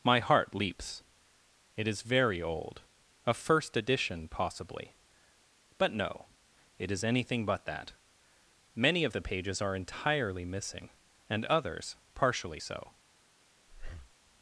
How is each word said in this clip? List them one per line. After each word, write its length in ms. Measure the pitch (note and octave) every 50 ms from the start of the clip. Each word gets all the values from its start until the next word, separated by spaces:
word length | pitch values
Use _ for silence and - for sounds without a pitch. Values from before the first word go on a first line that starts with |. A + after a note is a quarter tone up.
| -
My 160 | B2 B2 A#2+
heart 360 | - - D3+ A#2 D#2 - -
leaps; 480 | G2 G#2 F2+ - - - - - - - _ _ _ _ _ _ _ _ _ _ _ _ _ _
it 120 | - G#2+
is 140 | A2+ G#2 -
very 400 | - A2 B2+ C3 C3 A#2 F#2+ E2+
old, 400 | E2 E2 E2 D#2+ - - - - - _ _ _ _ _ _ _ _
a 80 | B2 A#2
first 420 | - - - D#3+ D#3 - - -
edition 500 | B2 G#2+ - C3 B2+ - - F#2 E2 D#2+
possibly! 680 | D#2+ - - F#2 F2 - - F#2 E2+ D#2+ D#2+ - - - - _ _ - - - _ _ _ _ _ _ _ _ _ -
But 160 | _ F#3+ F#3 -
no, 320 | G#2+ F#2+ - - - - - - _ _ _ _ - - _ _ -
it 100 | F#2 F#2
is 140 | G2+ F2+ -
anything 420 | A2+ A#2+ B2+ A2+ - B2+ A#2 G#2+
but 200 | G2 G2 - -
that.... 280 | E2 D#2 - - - - _ _ _ _ _ _ _ _ _ _ _ _ _ _ _ _
Many 300 | A2 A#2+ D3 F3 F3+ D#3
of 100 | A#2+
the 80 | - G2+
pages 400 | F2 - G2+ F#2 F2 G2 F#2 -
are 160 | G#2+ G2 F#2+
entirely 680 | F#2+ F#2 - - - - D3+ D3+ D3 B2 G2+ F#2 F2+ F2
missing, 440 | F2 F#2 G2 - - - - F#2 - - _ _ _ _ _ _
and 160 | _ A2 G#2+ -
others 520 | - D3+ E3 C3+ F2+ D#2+ E2 - - - - _ _ _
partially 480 | - C#3 B2+ A#2+ - - F2+ D#2 -
so. 340 | - - - - - - - - _ _ _ _ _ _ _ _ _ _ _ _ _ - - - - - - - - - _ _ _ _ _ _